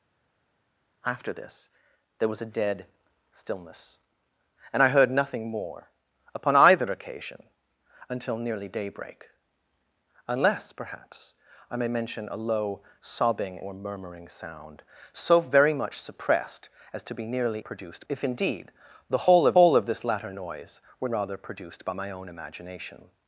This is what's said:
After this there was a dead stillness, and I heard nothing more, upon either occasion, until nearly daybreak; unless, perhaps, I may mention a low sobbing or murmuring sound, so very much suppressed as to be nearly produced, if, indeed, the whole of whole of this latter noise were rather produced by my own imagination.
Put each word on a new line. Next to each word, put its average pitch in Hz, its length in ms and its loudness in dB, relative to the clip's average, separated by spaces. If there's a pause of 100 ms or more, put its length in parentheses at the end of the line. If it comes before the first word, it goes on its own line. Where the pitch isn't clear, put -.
(1040)
After 120 280 -4
this - 360 -14 (500)
there 110 100 2
was 110 120 -4
a 110 120 -8
dead 101 340 -2 (460)
stillness, - 680 -10 (760)
and 123 80 0
I 131 80 8
heard 131 220 6
nothing 131 400 -2
more, 95 400 -8 (420)
upon 139 220 0
either 143 380 8
occasion, - 500 -10 (680)
until 123 280 -4
nearly 110 320 -4
daybreak; - 600 -8 (1000)
unless, 143 420 0
perhaps, - 640 -14 (340)
I 120 80 -6
may 120 120 0
mention 117 400 -4
a 87 80 -8
low 107 460 -2 (180)
sobbing 107 580 0
or 98 160 -8
murmuring 95 540 -10
sound, 78 560 -12 (260)
so - 300 4
very 143 340 4
much 120 240 -4
suppressed - 680 -2 (240)
as 104 100 -8
to 120 120 -8
be 113 120 -6
nearly 117 380 -2
produced, 95 500 -12
if, 143 160 -4
indeed, 123 480 -4 (360)
the 127 220 4
whole 175 180 8
of 117 120 8
whole 175 180 10
of 104 120 4
this 113 180 -4
latter 107 260 -2
noise 85 500 -10 (180)
were 127 100 -2
rather 101 280 -2
produced 92 460 -12
by - 80 -2
my 98 180 -6
own 95 200 -10
imagination. 85 800 -12 (180)